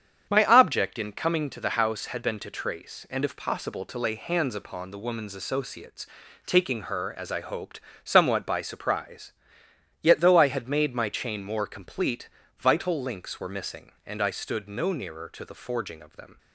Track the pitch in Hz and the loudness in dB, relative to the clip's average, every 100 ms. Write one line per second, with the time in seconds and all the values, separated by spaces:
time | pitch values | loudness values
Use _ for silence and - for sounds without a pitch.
0 | _ _ _ 208 220 233 190 113 98 - | _ _ _ 4 8 8 8 4 0 0
1 | 104 - 165 165 147 120 107 - 110 110 | -6 -2 0 0 -2 -4 -2 2 0 0
2 | - 123 120 107 - - 107 82 - - | -6 -4 -2 -4 -8 -6 -4 -6 -10 -16
3 | - 135 139 - - 220 - 107 95 123 | -6 -2 -2 -2 -4 -2 -4 -6 -6 -2
4 | 117 110 - 175 139 104 - 92 92 101 | -2 -2 -2 0 0 -4 -6 -8 -6 -6
5 | 113 117 107 95 - 135 127 - - - | -4 -4 -6 -8 -2 -2 -2 -10 -14 -14
6 | - - - - - 180 175 117 92 95 | -16 -16 -20 -18 2 2 2 -6 -2 -4
7 | 95 - 92 90 - 98 95 - - - | -4 -6 -4 -4 -4 -6 -6 -14 -20 -18
8 | - 185 156 110 98 90 90 - - 87 | 6 6 6 2 0 -2 -2 -6 -2 -2
9 | 76 87 - _ _ - - _ _ _ | -2 -16 -18 _ _ -20 -20 _ _ _
10 | 160 165 175 180 143 127 120 147 147 123 | 4 6 8 8 6 4 -2 0 2 0
11 | 110 - 120 107 98 107 101 - 92 - | -2 -2 -4 -4 -2 -2 -2 -6 -12 -2
12 | 170 120 - _ _ _ 127 156 180 160 | -2 -2 -10 _ _ _ 2 2 0 -2
13 | 127 98 - - 92 98 - 80 - _ | -2 -6 -8 -8 -6 -6 -8 -12 -16 _
14 | - 107 101 - - 113 101 104 180 165 | -12 -2 -2 -2 -4 -4 -4 -4 -2 -2
15 | 92 80 82 - 98 85 - 120 95 80 | -6 -8 -12 -12 -14 -12 -4 -4 -4 -12
16 | 78 - - - _ | -14 -18 -18 -20 _